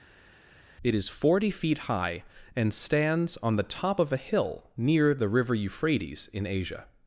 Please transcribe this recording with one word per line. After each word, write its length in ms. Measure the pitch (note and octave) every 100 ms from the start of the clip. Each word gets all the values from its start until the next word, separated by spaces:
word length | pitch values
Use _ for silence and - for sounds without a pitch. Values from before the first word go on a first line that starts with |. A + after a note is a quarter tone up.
| - - - - - - - -
It 140 | B2 G#2+
is 140 | -
forty 400 | - D3 F#3 G#3+
feet 400 | - D#3+ D3 -
high 340 | G#2 F2 E2+ - - - -
and 180 | A2
stands 640 | - - D3+ D#3 E3 E3+ -
on 200 | A#2 G#2+
the 60 |
top 360 | G2+ - F#3 G3
of 140 | D3
a 40 | C3+
hill 540 | - G#3 F2+ - - -
near 360 | B2 D#3+ D3
the 160 | C#3 G#2+
River 280 | A#2+ A#2+ A#2
Euphrates 760 | G2 - D#3+ C#3 D2+ C#2+ -
in 140 | G#2 G2
Asia. 420 | F#2+ F2 - - _